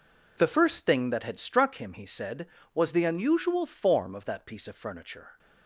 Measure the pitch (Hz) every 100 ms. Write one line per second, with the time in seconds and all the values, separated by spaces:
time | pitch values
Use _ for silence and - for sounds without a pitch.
0 | _ _ _ - 165 302 330 - - 139
1 | 123 117 117 - - 247 269 - 98 90
2 | 101 - 101 135 175 - - - 165 165
3 | 170 170 247 330 349 359 320 - 196 143
4 | 92 98 - 101 - 107 - - - 87
5 | - - - - _ _